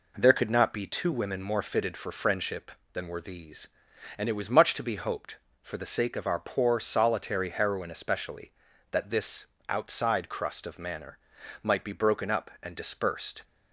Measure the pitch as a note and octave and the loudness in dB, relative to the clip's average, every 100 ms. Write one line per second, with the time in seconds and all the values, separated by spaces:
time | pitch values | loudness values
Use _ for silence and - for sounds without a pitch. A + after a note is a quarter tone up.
0 | _ - A#2+ - G#2+ A#2+ A#2 G#2+ G2 - | _ 6 6 6 4 4 4 0 -6 -4
1 | F3 C3 G2 F#2+ G2 G#2+ - A#2 F#2+ F2 | -2 -2 -2 -4 -2 -2 0 0 -2 -6
2 | F#2 - A2 F#2+ - F2 - - _ F#2 | -10 0 0 2 -2 -6 -10 -20 _ -8
3 | F2 F2 E2+ F2+ D#2 D2+ - _ _ - | -6 -6 -6 -12 -12 -16 -16 _ _ -20
4 | - - A2 G#2 G2+ C3+ E3+ - A#2 G2+ | -16 -4 -2 -2 4 6 6 2 -4 -4
5 | A2 F2 - - _ _ - F#2+ F2+ - | -2 -4 -6 -20 _ _ -10 -8 -2 0
6 | A#2+ A#2 F#2+ E2+ - - B2 A#2 - A2 | 0 0 0 -2 0 2 4 4 2 4
7 | A#2 A2+ - G2+ F#2 - G#2 G2 F2 E2 | 4 4 0 -2 -2 0 0 0 -4 -8
8 | - G2 - D2+ - _ _ _ _ F2+ | -2 -2 -2 -10 -14 _ _ _ _ -2
9 | G2 A2 - - - _ - G#2 - - | 0 -2 -2 -10 -14 _ -4 -4 -2 -2
10 | A#2 G#2 F2+ - E2 - F2 E2 F2 D#2+ | 2 2 -2 -4 -4 -4 -10 -8 -8 -8
11 | C2+ - _ - - - G#2+ G2 G#2+ F2+ | -10 -18 _ -20 -18 -6 0 0 0 2
12 | G#2+ G#2+ G2 G#2+ - - F2 F2+ - - | 2 2 0 -2 -4 -16 -12 -10 -10 0
13 | G#2+ - - - - _ _ | 0 0 -10 -12 -18 _ _